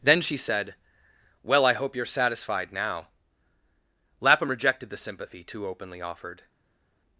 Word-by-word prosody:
Then 150 +4 +8
she 155 - -1
said: 105 -6 -2 0.7
"Well, 140 0 +5
I 125 -1 +7
hope 135 +2 -5
you're 120 -1 -4
satisfied 120 -2 -1
now." - - -4 1.1
Lapham - - +6
rejected - - 0
the - - -9
sympathy 90 - -10
too 105 +2 -10
openly 90 -1 -11
offered. 85 -1 -11
120 Hz, 135 wpm, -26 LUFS, 95-135 Hz, 1.1 s, Then